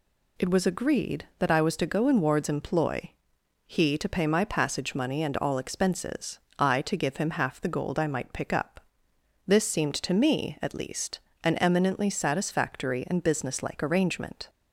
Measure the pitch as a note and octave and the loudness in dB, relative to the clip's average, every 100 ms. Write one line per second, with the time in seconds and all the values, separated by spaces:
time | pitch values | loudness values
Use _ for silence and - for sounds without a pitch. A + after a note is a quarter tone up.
0 | _ _ _ _ F#3 F#3 F#3 F3 C4 C4+ | _ _ _ _ 2 4 2 0 2 2
1 | - D3+ - _ F3 D#3+ D#3+ - E3 F#3+ | 0 -6 -8 _ 2 4 4 0 -2 2
2 | B3+ B3 D3+ D3+ D3 D3 - F3 D3 C2+ | 4 4 4 2 0 -4 0 0 2 -2
3 | - _ _ _ _ _ _ - D#3 D3 | -8 _ _ _ _ _ _ 2 2 2
4 | C#3+ - D3+ D#3+ F3 - C3 - C3 C#3+ | -2 0 2 2 0 0 -2 -2 -6 -4
5 | B2+ C#3+ D#3 - C#3+ C3+ - - F#3+ E3+ | -4 -2 -2 0 -2 -2 -4 0 0 0
6 | - - - - _ - C#3+ B2+ - F3 | -6 -8 -10 -14 _ 0 2 2 -2 -2
7 | C#3 - D#3 E3 C3 - - D3+ - C3 | -2 -2 -2 0 -4 -2 -4 -2 -2 -2
8 | D#3 C3+ - - D3+ F3 - - _ _ | -2 -4 -6 -8 -2 -2 -2 -14 _ _
9 | _ _ _ _ - G#3 - - D3 - | _ _ _ _ 2 2 4 0 0 -2
10 | - F#3 D4+ A3 - D3 - - - - | 0 2 4 2 -2 -6 -8 -6 -8 -6
11 | - - _ _ E3 D#3+ F3+ F3+ F#3 F#3+ | -8 -10 _ _ -2 2 4 4 2 2
12 | G3+ - D3 D#3 - - - - C3 B2+ | -2 0 -2 -2 -2 -2 -4 -4 -4 -4
13 | - F3 D#3+ D3 C3 - - - D#3 F3+ | -2 0 2 0 -2 -4 -6 -4 0 2
14 | F3+ - - - - _ _ | 2 -2 -8 -10 -18 _ _